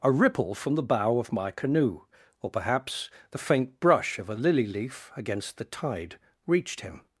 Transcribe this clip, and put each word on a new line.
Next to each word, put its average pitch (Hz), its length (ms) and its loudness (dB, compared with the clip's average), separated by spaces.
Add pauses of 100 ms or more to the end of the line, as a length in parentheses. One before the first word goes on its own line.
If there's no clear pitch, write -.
A 135 80 6
ripple 131 440 2
from - 180 -2
the 156 80 2
bow 117 380 2
of 117 120 -4
my 98 200 -2
canoe, 135 540 0 (360)
or 98 80 -6
perhaps 117 600 -2 (180)
the - 80 -12
faint 131 420 0
brush - 380 4
of 98 140 -8
a 107 40 -6
lily 135 300 2
leaf 104 500 -8
against 104 420 -6
the - 80 -8
tide, 87 520 -6 (300)
reached 175 340 0
him. 101 240 -14 (160)